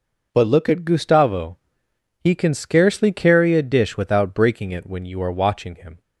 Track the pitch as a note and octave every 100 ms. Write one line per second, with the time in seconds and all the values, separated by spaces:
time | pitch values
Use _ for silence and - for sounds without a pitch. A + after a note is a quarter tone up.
0 | _ _ _ A#2+ A2 D3 E3 E3 E3 E3+
1 | - D#3 C3+ F#2+ E2 F2+ _ _ _ _
2 | _ _ E3+ F3+ E3+ C#3 - D#3+ F#3+ -
3 | G#3+ F#3 E3+ E3+ E3+ E3 C3 C3 G#2 -
4 | G2 G2+ G2 F#2 A#2 A2 G2 F2+ F#2+ F#2
5 | F2+ F#2 F2+ F2+ G2 G2+ F2+ E2+ E2 E2
6 | _ _